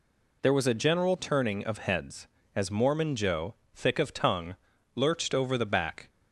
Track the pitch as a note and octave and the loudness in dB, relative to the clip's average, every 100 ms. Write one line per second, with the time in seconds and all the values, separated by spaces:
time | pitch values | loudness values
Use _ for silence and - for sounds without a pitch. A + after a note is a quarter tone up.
0 | _ _ _ _ C3+ C#3 B2+ A#2 D3 F3 | _ _ _ _ 2 2 2 2 2 2
1 | F3+ F#3 - C#3 A#2+ G2+ A2 G#2 - F2 | 2 0 0 0 0 -2 -4 -4 -2 -2
2 | C#2+ - - _ _ G#2+ F#2+ G#2 C3 D3+ | -2 -16 -20 _ _ -4 -2 2 2 2
3 | D#3 B2 G2 E2 F2 - _ - C3 - | -2 0 0 0 -4 -10 _ -2 0 0
4 | D3 - C3+ F#2 E2+ F#2 _ _ _ - | -2 0 0 0 -4 -14 _ _ _ -2
5 | C#3+ E3 - C3+ C3 B2+ G#2+ G2 E2 - | 0 0 0 0 0 -2 0 0 0 -8
6 | - _ _ | -20 _ _